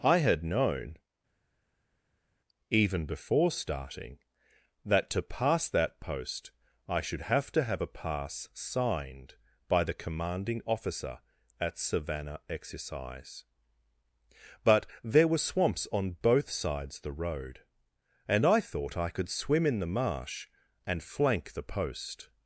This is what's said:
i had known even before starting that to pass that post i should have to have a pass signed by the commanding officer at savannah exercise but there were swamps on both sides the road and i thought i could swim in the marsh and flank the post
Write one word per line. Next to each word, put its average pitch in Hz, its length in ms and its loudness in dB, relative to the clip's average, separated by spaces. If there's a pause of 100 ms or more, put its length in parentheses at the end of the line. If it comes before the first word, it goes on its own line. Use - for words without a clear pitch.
i 151 140 6
had 101 260 4
known 82 540 0 (1700)
even 95 340 4
before 131 460 2
starting - 680 -8 (680)
that 101 260 4
to 98 120 0
pass 156 460 0
that 82 300 0
post - 540 -6 (340)
i 87 140 0
should - 220 -6
have 135 300 0
to 147 120 2
have 98 180 -2
a 82 60 0
pass - 680 -6
signed 71 840 -4 (320)
by 87 160 4
the 82 120 0
commanding 90 720 -2
officer 90 560 -2 (380)
at 85 200 -2
savannah 76 720 -4
exercise 65 960 -10 (1160)
but 107 240 6 (160)
there 139 240 6
were 160 120 2
swamps - 520 0
on 95 200 0
both 120 400 2
sides 71 500 -4
the 76 100 -6
road 71 500 -6 (640)
and 107 180 4
i 208 160 6
thought 73 360 -6
i 85 120 0
could 87 200 -4
swim 160 360 0
in 127 140 2
the 87 80 0
marsh 87 600 -4 (380)
and 87 180 -2
flank 127 500 0
the 80 100 -4
post - 680 -6 (160)